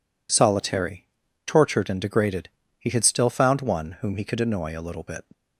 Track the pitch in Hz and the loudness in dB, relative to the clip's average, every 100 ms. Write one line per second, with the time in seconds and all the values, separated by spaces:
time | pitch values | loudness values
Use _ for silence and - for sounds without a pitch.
0 | _ _ - - 120 101 - 101 87 92 | _ _ -4 4 4 4 -2 -4 -4 -8
1 | _ _ _ _ - 160 147 - 98 95 | _ _ _ _ 2 4 4 2 -2 -4
2 | 101 113 104 92 - _ _ _ 117 117 | 0 2 2 -2 -10 _ _ _ -4 0
3 | - - 123 - 131 135 131 85 80 92 | 0 2 0 4 2 2 0 -2 -4 -6
4 | 104 98 98 113 117 101 80 80 82 82 | -6 -4 -6 -2 -2 -2 -4 -6 -8 -10
5 | 82 80 _ _ _ | -10 -14 _ _ _